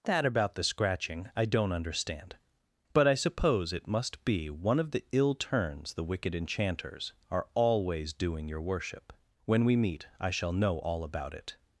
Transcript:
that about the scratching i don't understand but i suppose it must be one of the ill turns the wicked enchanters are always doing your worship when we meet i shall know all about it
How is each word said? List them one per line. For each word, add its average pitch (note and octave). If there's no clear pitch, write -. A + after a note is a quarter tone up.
that E3+
about A#2
the F#2
scratching F#2
i A2+
don't G#2+
understand E2
but C#3+
i C#3
suppose B2
it F2+
must -
be E2+
one F#2
of D#3+
the -
ill C#3
turns D#2
the E2+
wicked F2
enchanters E2+
are F#2
always F2+
doing D#2+
your D#2
worship -
when A2+
we B2
meet G2+
i F2+
shall F2
know F#2+
all E2
about D2+
it -